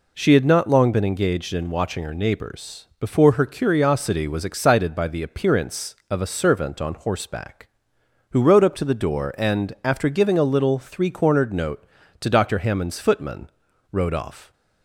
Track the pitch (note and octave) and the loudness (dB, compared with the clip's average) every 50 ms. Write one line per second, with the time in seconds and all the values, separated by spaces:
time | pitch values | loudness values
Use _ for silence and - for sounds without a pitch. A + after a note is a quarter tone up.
0 | _ _ _ - - D#3+ C#3+ C#3 C3 C#3+ E3 E3+ - A2+ C#3 C3 B2+ A#2+ A2+ A2 | _ _ _ -2 4 6 6 6 6 4 2 2 4 2 4 4 4 4 2 2
1 | G2+ G2 F#2+ F#2 G2+ F#2 F2 F2 - - F#2 F2 E2+ E2+ E2+ F2 F2+ - - F2+ | 0 0 0 0 0 0 0 -2 -4 -4 -6 -4 -4 -4 -2 -2 -4 -4 -4 -8
2 | D#2+ D2+ D#2 E2+ G2+ A2 G#2 - - - - - - - - - - _ _ _ | -8 -8 -6 -2 -2 -2 -2 -2 -6 -14 -14 -16 -16 -18 -18 -20 -20 _ _ _
3 | - - - - D3+ D3+ B2 D3+ C#3 - - - B3+ A3 E3+ D3+ C#3+ C#3 C#3+ C3 | -10 -4 2 6 6 6 6 4 -2 -4 -2 -2 0 0 2 2 2 2 0 0
4 | - - F#2+ D#2+ D#2 D2+ D2 D#2+ D2+ - - - - C#3 A#2+ A2+ F#2 E2+ D#2+ F2 | -2 -2 -2 -2 -2 -4 -4 -6 -6 -8 -8 0 2 4 4 4 2 -2 -2 -4
5 | E2+ E2 D#2+ E2 D#2+ - _ - - F#3+ D3 F#2 D2 B1 - - - - - _ | -4 -4 -4 -6 -8 -8 _ -4 0 0 2 0 0 -4 -8 -12 -12 -14 -16 _
6 | _ _ G2+ F2+ F#2 - - - - F3+ C3+ - D#2+ C#2 C#2+ - D#2 D#2 D#2+ - | _ _ -4 -4 -4 -6 -4 0 2 2 2 2 -2 -8 -6 -6 -8 -8 -8 -6
7 | - A#2 F#2+ - - - - A1+ G1+ G1+ - _ - _ _ _ _ _ _ _ | -6 -6 -6 -6 -6 -12 -12 -12 -12 -14 -20 _ -20 _ _ _ _ _ _ _
8 | _ _ _ _ _ _ - B2+ A#2+ D3 G3 G#3 G3 F3+ - - D#3+ C#3 C3 A2 | _ _ _ _ _ _ 0 2 4 6 6 6 6 4 0 -2 -4 -4 -2 -2
9 | G2+ E2 D2 C#2+ C#2 C#2 - - A2 G#2+ G#2 G#2 G2+ G2 - _ - - C3+ - | -2 -2 -2 -2 -4 -6 -4 -2 -2 0 0 -2 -2 -4 -8 _ -4 -4 -2 0
10 | - C#3+ C#3 F#3 G3+ G3+ F#3 E3+ D3 C3+ C3+ C#3 C3+ C3+ C3+ B2+ - - - - | -2 -2 0 0 0 2 2 2 2 2 2 2 2 0 0 -2 -6 -14 -4 -4
11 | F3+ F3+ C3+ - E3 D#3 D3 C#3+ C3+ A2+ G2 F2 E2 D#2 D2 - _ _ _ _ | -4 -4 -2 0 0 2 2 2 0 0 -2 -4 -4 -4 -6 -8 _ _ _ _
12 | _ _ _ _ - A#2+ A2+ A2+ G#2 - A2 F#2 D#2+ A2+ G#2 F#2+ F2+ F2 - - | _ _ _ _ -4 2 2 2 4 2 -2 -2 0 0 -2 0 -2 -4 -6 -2
13 | - A3 G#3 - - C#2 A1 G1+ - - _ _ _ _ _ _ _ _ - F#2+ | 0 0 0 0 -4 -12 -12 -12 -16 -20 _ _ _ _ _ _ _ _ -2 -2
14 | F2+ E2+ D#2+ D2 - - - - - _ _ _ _ _ _ _ | -2 0 -2 -4 -6 -8 -14 -20 -20 _ _ _ _ _ _ _